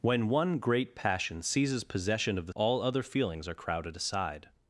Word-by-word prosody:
When 115 Hz, -2 st, +3 dB
one 160 Hz, +6 st, +3 dB
great 120 Hz, -1 st, +1 dB
passion 95 Hz, -7 st, -1 dB
seizes 135 Hz, +5 st, +2 dB
possession 105 Hz, +1 st, 0 dB
of 85 Hz, -, -9 dB
the 90 Hz, -, -10 dB
all 115 Hz, +4 st, +3 dB
other 130 Hz, +1 st, +1 dB
feelings 90 Hz, -14 st, -2 dB
are 85 Hz, -, -6 dB
crowded 85 Hz, 0 st, -4 dB
aside. 90 Hz, -, -3 dB
110 Hz, 180 wpm, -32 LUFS, 90-130 Hz, -, When